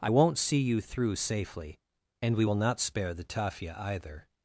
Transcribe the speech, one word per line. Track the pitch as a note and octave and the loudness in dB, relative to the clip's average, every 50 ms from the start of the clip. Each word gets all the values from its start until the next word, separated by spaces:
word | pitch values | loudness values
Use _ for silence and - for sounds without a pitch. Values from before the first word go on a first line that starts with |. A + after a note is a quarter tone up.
I | - A2 | 0 4
won't | A2+ C3+ D#3 E3+ D3+ - | 6 6 6 6 4 0
see | - - D3 C#3+ | -2 2 2 2
you | C3+ B2 A#2 A2 | 2 2 2 0
through | - - - C3 B2 A2 G2 | -2 -4 -2 0 0 0 0
safely, | - - - A2+ G#2 F#2+ - - F2 D#2+ D2+ D#2 _ _ _ _ _ _ _ _ _ | -2 -2 -2 -2 -2 -4 -4 -8 -12 -12 -12 -14 _ _ _ _ _ _ _ _ _
and | A#2+ A#2 A#2 | 0 0 2
we | G#2+ | 4
will | A2 G#2 G#2 | 4 4 4
not | G2+ G#2+ A#2 B2+ - | 2 2 2 0 0
spare | - - - A2 F#2+ F2+ E2+ | -4 -4 -2 -2 -4 -2 -4
the | E2+ F2 | -6 -10
tafia | - - A2 G#2 G2 - - F#2+ E2 D2 | -6 -4 -4 -4 -4 -4 -6 -10 -10 -10
either." | - F#2+ G2+ G2+ F#2 - D#2 D2+ D2 - _ _ _ | -8 -6 -4 -4 -4 -6 -10 -14 -14 -16 _ _ _